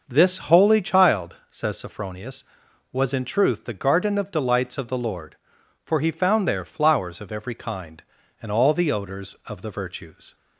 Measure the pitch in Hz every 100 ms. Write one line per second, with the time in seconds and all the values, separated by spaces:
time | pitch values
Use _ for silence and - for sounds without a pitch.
0 | _ 127 185 - - 170 208 220 - 190
1 | 180 101 87 - _ - 113 101 101 -
2 | 98 92 110 - - _ _ _ _ 131
3 | 131 131 123 - 185 110 - 98 135 165
4 | 208 151 147 160 127 123 127 - 120 127
5 | 120 90 78 _ _ _ _ _ - 160
6 | 160 - 185 220 170 98 87 - 151 135
7 | 90 85 95 107 123 117 - 98 82 80
8 | _ _ _ _ 104 107 135 151 170 110
9 | 95 98 98 - - 95 107 104 92 -
10 | 82 - - _ _